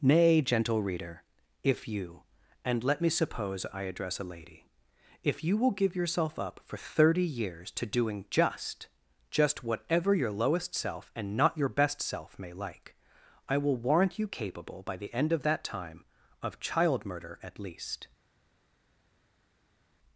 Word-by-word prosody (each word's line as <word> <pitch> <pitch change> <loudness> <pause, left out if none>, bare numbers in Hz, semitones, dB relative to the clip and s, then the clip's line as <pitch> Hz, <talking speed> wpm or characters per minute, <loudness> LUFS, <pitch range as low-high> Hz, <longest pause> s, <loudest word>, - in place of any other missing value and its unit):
Nay, 165 +3 +8
gentle 115 -4 +2
reader, 85 -4 -5 0.4
if 135 -3 +1
you, 95 -6 -6 0.4
and 120 -2 +1
let 145 +4 +2
me 170 - +5
suppose 110 - -1
I 95 0 -6
address 95 -1 -4
a - - -4
lady, 85 -3 -13 0.6
if - - 0
you 185 +6 +3
will 255 +4 +5
give 195 -4 +1
yourself 170 -3 0
up - - -5
for - - -9
thirty 165 +3 +5
years 105 - -4
to - - -3
doing 110 -3 -1
just - - +1 0.4
just 150 -3 +3
whatever 165 - +2
your 125 - +1
lowest 170 - +1
self - - -3
and 105 -2 -4
not 160 +6 +5
your 140 -3 +1
best 145 +1 +2
self - - -5
may 90 -2 -9
like, 95 0 -10 0.5
I 135 +1 +2
will 145 -2 +2
warrant 155 - +3
you 215 0 -1
capable, 95 - -7
by 95 0 -6
the 100 +4 -9
end 150 +7 +1
of 165 -3 +2
that 155 +1 +2
time, 80 -3 -7 0.4
of - - -5
child - - +2
murder - - -8
at - - -12
least. 95 -5 -7
125 Hz, 160 wpm, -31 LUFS, 95-160 Hz, 0.6 s, Nay